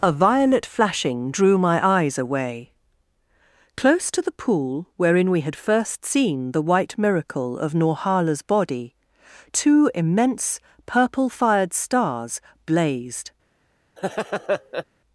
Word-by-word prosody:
A 185 Hz, -, +5 dB
violet 250 Hz, -, +3 dB
flashing 145 Hz, -, -1 dB
drew 195 Hz, +7 st, +4 dB
my 170 Hz, -2 st, +3 dB
eyes 185 Hz, -8 st, +2 dB
away. 125 Hz, -2 st, -5 dB, 1.1 s
Close 295 Hz, +7 st, +3 dB
to 360 Hz, -, -2 dB
the 370 Hz, -, -4 dB
pool 155 Hz, -, -3 dB
wherein 180 Hz, +1 st, +3 dB
we 175 Hz, -3 st, +2 dB
had 155 Hz, -1 st, -6 dB
first 220 Hz, 0 st, -1 dB
seen 145 Hz, -, 0 dB
the 160 Hz, -, +1 dB
white 180 Hz, +7 st, 0 dB
miracle 160 Hz, -, -1 dB
of 155 Hz, +1 st, -4 dB
Norhala's 160 Hz, -1 st, 0 dB
body, 140 Hz, -, -2 dB, 0.6 s
two 295 Hz, 0 st, +4 dB
immense, 210 Hz, +9 st, 0 dB, 0.3 s
purple 250 Hz, +1 st, +1 dB
fired 205 Hz, -7 st, +1 dB
stars 125 Hz, -, -1 dB, 0.3 s
blazed. 140 Hz, -7 st, -2 dB
175 Hz, 110 wpm, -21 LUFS, 145-215 Hz, 1.1 s, A